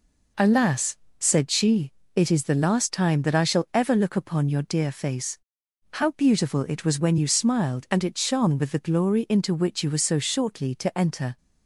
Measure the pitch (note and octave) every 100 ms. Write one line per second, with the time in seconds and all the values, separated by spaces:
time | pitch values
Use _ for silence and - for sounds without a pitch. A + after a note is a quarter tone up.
0 | _ _ _ - G3+ A#3+ A3+ C3 - -
1 | - _ - E3 C#3+ - G#3 A3 C#3 _
2 | _ - F3 E3 - C#3+ D#3+ A#3 - -
3 | F3+ D3+ D3 D#3+ E3 F3+ - A3+ B3 A3+
4 | G3 F#3+ - D#3 C#3+ C#3+ D3 E3 D3+ -
5 | C#3+ B2+ - - _ _ _ _ _ -
6 | D4+ - C#4 A3 D#3 C#3+ C3+ D#3 D#3+ C#3+
7 | E3+ E3 D3 - A3+ B3 D3 B2+ - F#3
8 | F3 - - C4 A3 C#3 C#3+ D#3 - E3
9 | F#3 A3 A3+ G#3 F#3 E3 F3+ - D3+ D3+
10 | - D#3 - - A#3+ - C3+ B2+ F#3 F#3
11 | F3 - B2+ B2+ _ _